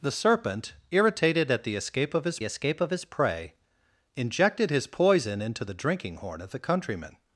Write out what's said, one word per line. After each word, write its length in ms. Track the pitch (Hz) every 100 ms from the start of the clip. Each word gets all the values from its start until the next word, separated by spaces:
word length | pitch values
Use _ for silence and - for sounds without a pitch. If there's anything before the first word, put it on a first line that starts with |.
The 100 | 143
Serpent, 600 | - 214 226 107 101 - - _
irritated 580 | 180 220 214 165 165 143
at 140 | 117
the 100 | -
escape 400 | 101 - 131 143
of 100 | 165
his 140 | 170 165
escape 380 | 107 - 139 156
of 100 | 165
his 140 | 180
prey, 520 | - - 127 82 82 _ _ _ _ _ _ -
injected 540 | 123 - 196 202 202
his 160 | 143 -
poison 560 | - 185 185 113 101
into 220 | 110 113
the 100 | 101
drinking 420 | 90 143 185 98 80
horn 240 | 95 80
of 120 | 90
the 80 | 131
countryman. 560 | - 180 - 95 78 - _